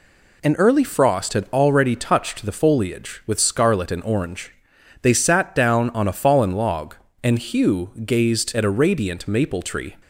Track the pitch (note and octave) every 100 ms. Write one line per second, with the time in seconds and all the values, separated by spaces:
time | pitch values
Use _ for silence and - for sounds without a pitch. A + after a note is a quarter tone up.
0 | _ _ _ _ D3 D3+ G#3 C#4+ C4 -
1 | B2+ F#2+ - G#2 F#2+ B2+ C#3+ C#3 C3 A#2+
2 | - F3 - - G#2+ - D#3 C#3+ F#2+ D#2
3 | - - - G#2+ - - A#2 G2+ F2 F2
4 | A2 G#2 F2 F2+ - _ _ _ _ -
5 | B2 A#2 - F3 - - A#2+ A#2 A#2+ A2+
6 | G2+ - C#3 C#3+ G2 F#2 A2+ E2 D#2 -
7 | _ _ B2 A#2 - B3+ A#3 F#2+ F2+ -
8 | A2 A#2+ A#2 A2+ - A#2 G#2 G2+ E3 F3
9 | F#2+ F2 - G#2+ D#3 F#2 - - C2 -